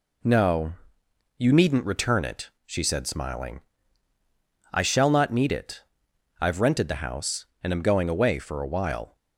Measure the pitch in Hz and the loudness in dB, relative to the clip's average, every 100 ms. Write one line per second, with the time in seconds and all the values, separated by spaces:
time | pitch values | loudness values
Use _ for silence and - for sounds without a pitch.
0 | _ _ 117 117 95 82 80 87 - _ | _ _ 2 4 4 2 -2 -8 -18 _
1 | _ _ _ _ 123 147 180 135 98 - | _ _ _ _ 4 6 4 2 -2 -4
2 | - 113 65 52 - _ _ - 78 73 | 0 0 0 -8 -16 _ _ -6 -2 -4
3 | 65 80 67 64 64 62 _ _ _ _ | -4 -6 -6 -8 -10 -12 _ _ _ _
4 | _ _ _ _ _ _ _ - 92 - | _ _ _ _ _ _ _ -2 0 2
5 | 143 147 143 117 131 - - - _ _ | 4 4 2 0 0 -2 -6 -20 _ _
6 | _ _ _ _ 85 85 120 156 80 73 | _ _ _ _ -2 2 0 2 -2 -4
7 | 65 65 - - - _ 90 87 104 101 | -6 -6 -8 -8 -12 _ -4 0 2 2
8 | 85 82 120 71 - 73 69 87 92 60 | 2 0 0 0 -6 -8 -4 -4 -4 -4
9 | 57 _ _ | -8 _ _